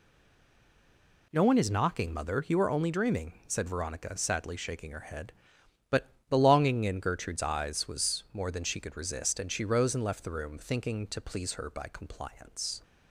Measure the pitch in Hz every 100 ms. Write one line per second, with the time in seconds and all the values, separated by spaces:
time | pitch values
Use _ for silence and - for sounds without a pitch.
0 | _ _ _ _ _ _ _ _ _ _
1 | _ _ _ 156 214 254 113 98 156 -
2 | 85 80 80 110 147 170 196 147 165 170
3 | 240 127 85 - - - 90 90 82 80
4 | - 95 - 85 87 87 - 85 80 71
5 | - 76 - - _ _ _ _ _ 135
6 | - - _ 135 135 143 143 123 104 92
7 | 92 90 - 82 71 76 73 76 - -
8 | - - - 104 92 90 85 - - -
9 | 90 - - - 95 - 104 117 127 127
10 | 107 95 - 82 76 76 - 123 120 110
11 | 107 - - 95 92 - - 73 69 -
12 | - - 69 - - - - - - _
13 | _